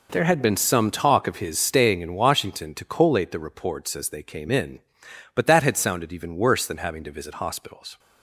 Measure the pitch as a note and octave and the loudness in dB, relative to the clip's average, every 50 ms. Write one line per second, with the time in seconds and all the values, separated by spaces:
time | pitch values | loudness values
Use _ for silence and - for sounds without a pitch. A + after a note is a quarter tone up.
0 | _ _ - F3+ E3+ E3+ F3+ D3 B2 A2 G2+ - - - C#3+ B2 A2 G#2 - - | _ _ -2 0 2 2 2 4 2 2 2 2 2 2 4 4 4 2 0 2
1 | - C#3+ C3+ G#2 - G2+ F2+ - G#2 E2 D#2 - - - - C3+ B2 A2+ G2 F2 | 4 4 4 4 2 -2 -6 -6 -8 -6 -4 -2 -4 2 4 4 4 4 4 0
2 | E2+ E2 F2+ F#2+ A2+ C3+ C#3+ - - G2 - - D#2+ D#2 D2+ - - _ - - | -4 -8 -2 2 4 4 4 4 0 -4 -8 -10 -12 -10 -12 -14 -12 _ 2 2
3 | E3 E3+ C3+ G2+ E2+ - - E2+ D#2 D2+ _ - - F#2 D#2 C#2+ D2 - - D2 | 4 4 4 0 0 -2 -6 -8 -8 -10 _ -6 -6 -6 -6 -4 -8 -8 -8 -6
4 | C2+ - - D2+ D2 - - D#2+ D2+ D#2+ B2 C3+ F2 C#2 C2 - _ _ _ _ | -8 -8 -10 -10 -16 -12 -12 -10 -4 -2 -2 -2 -2 -4 -12 -18 _ _ _ _
5 | - - - - - - _ B2 A2+ - D#3+ E3 D3 D3 G#2+ - - G#2+ F#2 F2 | -20 -20 -20 -20 -20 -6 _ 0 4 6 6 6 6 2 0 0 -2 -2 -2 -4
6 | E2+ D#2 F2+ F2 F2 E2+ E2+ E2+ G#2+ B2+ A2+ - - - - D#2+ - E2+ D#2 D#2 | -6 -10 -10 -10 -10 -10 -4 0 2 2 2 2 0 -6 -6 -6 -6 -6 -6 -8
7 | D2+ D2+ C#2+ - - D2+ - - F#2+ E2+ - - - - - - - - - _ | -12 -12 -12 -12 -14 -12 -8 -6 -6 -6 -6 -10 -14 -16 -20 -18 -20 -20 -20 _
8 | _ _ _ _ | _ _ _ _